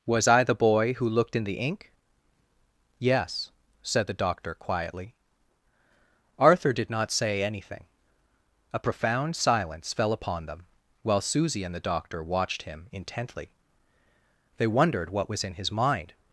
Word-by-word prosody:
Was 115 -2 +3
I 120 +2 +9
the - - +2
boy 110 +2 +4
who 125 -1 -1
looked 115 +1 0
in 115 - 0
the 100 -3 -5
ink?" - - -4 1.1
"Yes," 130 +1 0 0.3
said - - +1
the - - -6
doctor - - -3
quietly. 90 +6 -6 1.2
Arthur 155 -1 +7
did 115 -2 -3
not 110 -1 -2
say 105 -3 +1
anything. 100 -2 -7 0.9
A - - -2
profound 135 +8 -1
silence 90 - 0
fell 110 -1 +1
upon 85 -7 -5
them, 80 +4 -13 0.4
while 100 -3 +2
Susie 150 -10 0
and 90 -1 -8
the 85 - -7
doctor 80 0 -4
watched 90 +3 -2
him 80 +3 -14
intently. 100 +6 -9 1.1
They 115 - +2
wondered 110 - +2
what 100 0 -3
was 105 -1 -2
in 95 -3 -8
his 95 -1 -3
mind. - - 0
110 Hz, 145 wpm, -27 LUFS, 90-120 Hz, 1.2 s, I